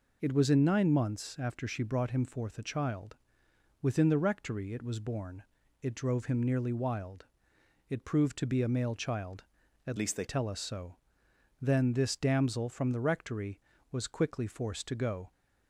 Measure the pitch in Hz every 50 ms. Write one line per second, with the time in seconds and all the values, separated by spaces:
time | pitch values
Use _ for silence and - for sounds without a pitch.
0 | _ _ _ _ - 139 135 139 139 131 147 139 139 160 190 208 196 165 147 143
1 | 117 107 107 104 - - - - 131 123 - - - 110 - - 120 110 131 123
2 | 123 113 120 127 123 - - 131 113 104 - - 110 - - 151 143 131 110 92
3 | 98 110 - _ _ _ _ _ _ _ _ _ _ _ _ _ - 135 127 -
4 | 156 156 156 143 160 196 208 - - - 113 104 98 98 110 120 117 120 117 110
5 | 104 123 117 107 95 90 90 95 - _ _ _ _ _ _ _ - 131 113 -
6 | - 127 123 123 - - 127 120 120 123 127 127 120 123 120 117 127 127 117 107
7 | 92 92 95 95 - _ _ _ _ _ _ _ _ _ _ _ _ _ 139 123
8 | _ - - 151 147 139 - - 151 120 127 127 123 117 123 123 123 120 117 -
9 | - - 117 107 95 90 95 98 - _ _ _ _ _ _ _ _ 131 120 107
10 | 107 - - - 92 - - 139 120 107 98 - - - 117 95 90 87 87 _
11 | _ _ _ _ _ _ _ _ _ _ _ _ 127 135 135 131 131 123 117 131
12 | 135 120 - _ - 135 135 135 135 127 104 120 117 120 - - 139 127 120 117
13 | 120 151 165 - - - 120 107 101 101 98 _ _ _ _ _ _ _ - 123
14 | - - - - 160 147 - - 120 107 - - 127 107 98 - - - 127 113
15 | 131 117 101 92 92 - _ _ _ _ _ _ _